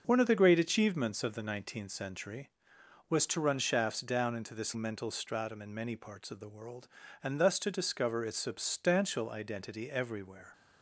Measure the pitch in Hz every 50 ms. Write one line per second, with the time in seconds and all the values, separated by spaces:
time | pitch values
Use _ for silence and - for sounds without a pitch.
0 | _ - 240 247 247 220 226 185 190 180 175 165 165 - - 220 214 214 180 156
1 | 123 110 104 - - 117 110 113 107 107 104 101 95 - - 110 101 98 - -
2 | 101 98 95 - - 101 107 131 139 _ _ _ _ _ - - - - - -
3 | _ _ 165 156 - - - 170 151 147 139 131 - - 143 120 113 110 - -
4 | - 117 127 123 123 120 117 117 110 - 113 107 107 - - 113 110 110 110 -
5 | 120 113 - - - - 120 110 110 110 110 104 104 104 104 110 113 120 117 107
6 | - 110 101 101 - - - 98 107 104 104 107 110 120 120 127 127 _ _ -
7 | - - - - - 135 139 147 170 190 - - - 208 185 190 180 - - -
8 | 127 117 113 117 117 110 107 - - 127 113 - - - - - - 175 175 190
9 | 202 - - 127 113 113 117 107 104 101 107 98 95 - 101 110 113 147 143 127
10 | 127 120 113 101 95 95 95 95 92 - - _ _ _ _ _